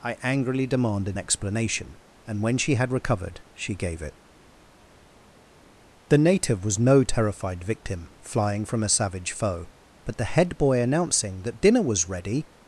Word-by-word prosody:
I 120 -1 -5
angrily 130 0 0
demanded 105 -7 -1
explanation, 105 +3 -2 0.3
and 105 -2 -6
when 115 +3 +1
she 140 +4 +2
had 130 +1 0
recovered, 130 - -3
she - - -6
gave 85 -2 -7
it. 75 - -11 1.9
The 150 - +7
native 150 - +3
was 105 0 0
no 135 +3 +7
terrified 95 -7 -3
victim, 95 -5 -7
flying 105 +1 -2
from 115 0 -3
a 105 - -2
savage 95 -4 +1
foe, 90 -5 -4 0.4
but - - -8
the - - -3
head 170 +3 +1
boy 135 -4 +3
announcing 120 - +1
that 115 0 -8
dinner 220 +5 +6
was 95 - +1
ready! 100 - -5
110 Hz, 150 wpm, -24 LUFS, 100-130 Hz, 1.9 s, The